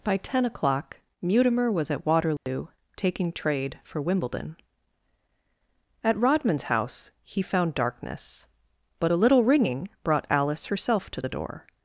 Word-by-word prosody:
By 200 Hz, -2 st, +1 dB
ten 255 Hz, +6 st, 0 dB
o'clock 140 Hz, -, -2 dB, 0.2 s
Mutimer 240 Hz, +5 st, +3 dB
was 160 Hz, -8 st, -1 dB
at -, -, -3 dB
Waterloo, 155 Hz, -4 st, 0 dB, 0.3 s
taking 180 Hz, -2 st, -1 dB
trade 140 Hz, -5 st, -3 dB
for 155 Hz, -, -6 dB
Wimbledon. 160 Hz, -2 st, -2 dB, 1.5 s
At 225 Hz, -1 st, +3 dB
Rodman's 275 Hz, +7 st, +3 dB
house -, -, -1 dB
he 195 Hz, -, -3 dB
found 180 Hz, -4 st, 0 dB
darkness, 120 Hz, -2 st, -5 dB, 0.5 s
but 165 Hz, 0 st, +2 dB
a -, -, +4 dB
little 245 Hz, +6 st, +6 dB
ringing 210 Hz, -, +3 dB
brought 155 Hz, -3 st, +2 dB
Alice 145 Hz, +1 st, +1 dB
herself 200 Hz, 0 st, +1 dB
to -, -, -7 dB
the 130 Hz, -, -4 dB
door. -, -, -8 dB
175 Hz, 135 wpm, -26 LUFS, 150-225 Hz, 1.5 s, little